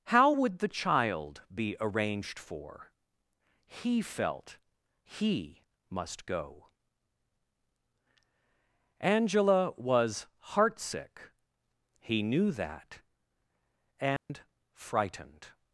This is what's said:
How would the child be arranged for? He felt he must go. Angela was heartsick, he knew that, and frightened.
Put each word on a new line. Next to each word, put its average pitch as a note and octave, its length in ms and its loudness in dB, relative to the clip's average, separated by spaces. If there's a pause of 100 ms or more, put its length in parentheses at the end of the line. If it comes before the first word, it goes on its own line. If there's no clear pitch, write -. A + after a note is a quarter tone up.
How B3+ 260 6
would B3+ 280 2
the G#3 100 -2
child G2+ 720 0 (120)
be G#2+ 260 -2
arranged G#2 600 -2
for? - 520 -14 (720)
He A#3+ 360 -2
felt - 560 -4 (460)
he A2 600 -2 (260)
must F2+ 360 -8
go. D2+ 420 -6 (2250)
Angela G3 800 4
was A#2 480 2 (240)
heartsick, - 840 -2 (680)
he A2+ 220 0
knew D#3 300 2
that, D#2+ 500 -10 (960)
and C#3 420 -4 (300)
frightened. E2 800 -4 (220)